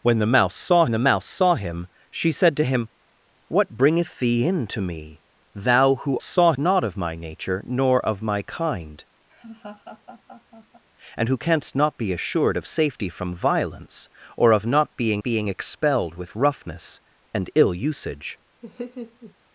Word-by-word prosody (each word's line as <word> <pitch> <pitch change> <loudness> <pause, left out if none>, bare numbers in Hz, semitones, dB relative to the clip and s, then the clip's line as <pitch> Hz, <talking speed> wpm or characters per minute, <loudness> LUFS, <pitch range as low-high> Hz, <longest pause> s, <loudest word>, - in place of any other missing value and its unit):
When 120 -1 +3
the 105 -1 +1
mouse 130 +3 +4
saw 175 -2 +4
the 110 0 0
mouse 135 - +2
saw 180 -2 +3
him, 85 - -7 0.2
she 165 - 0
said 165 0 +3
to 150 - +3
him, 125 -4 -1 0.6
"What 110 - 0
bringeth 160 +7 +2
thee 120 0 +1
in 170 - -1
to 110 - -4
me, 80 -5 -8 0.3
thou 125 +6 +4
who 135 +1 -3
saw 175 -2 +4
not 180 +6 +2
of 100 -2 -4
my 85 -3 -4
nature 85 +4 -6
nor 130 0 +2
of 110 -1 -3
my 105 -2 -1
kind, 90 - -6 2.1
and 115 - 0
who 130 - +1
canst 160 +1 0
not 150 +2 +1
be 100 -6 -3
assured 85 - 0
of - - -4
safety 145 - -1
from 90 +1 -7
violence 85 - -1 0.3
or 115 -2 +6
of 105 0 +1
not 150 +5 +1
being 110 -4 -1
being 110 -3 -2
expelled 95 - 0
with 90 +2 -12
roughness 140 +4 -2 0.4
and - - -3
ill - - +5
usage?" 145 - -5
120 Hz, 155 wpm, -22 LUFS, 95-145 Hz, 2.1 s, or